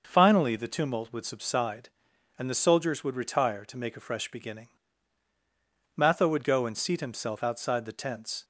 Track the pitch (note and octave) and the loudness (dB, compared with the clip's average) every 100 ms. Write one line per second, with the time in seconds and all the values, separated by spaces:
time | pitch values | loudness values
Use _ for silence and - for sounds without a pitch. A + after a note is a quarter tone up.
0 | - F3+ F#3+ G#3 C3+ A2 A#2 - D3 A#2 | 2 8 8 8 4 -2 -4 -4 -2 -2
1 | A2+ A#2 - G#2+ - B2+ A#2 G#2+ - _ | -4 -8 -8 -10 -2 -2 -2 -6 -16 _
2 | _ _ _ - C3 B2 F3 E3+ E3 C#3+ | _ _ _ -10 -6 0 4 4 4 -2
3 | C#3 B2+ A#2 - B2+ G2+ G#2 C3 A#2+ A2+ | -4 -4 -2 2 2 0 -10 -8 -8 -8
4 | - A2+ - A#2+ A2 G#2+ A2+ _ _ _ | -8 -6 -6 -8 -10 -12 -18 _ _ _
5 | _ _ _ _ _ _ _ _ _ - | _ _ _ _ _ _ _ _ _ 2
6 | D3+ E3 E3+ D3+ C3 C3+ A#2 G#2 - F3 | 2 4 2 2 2 0 0 -4 -4 -4
7 | C3+ A2 A#2 G#2+ A#2+ A#2+ - B2 A2+ - | -4 -8 -8 -4 -4 -4 -2 -2 -4 -8
8 | C3+ A2+ A2 - | -8 -8 -10 -12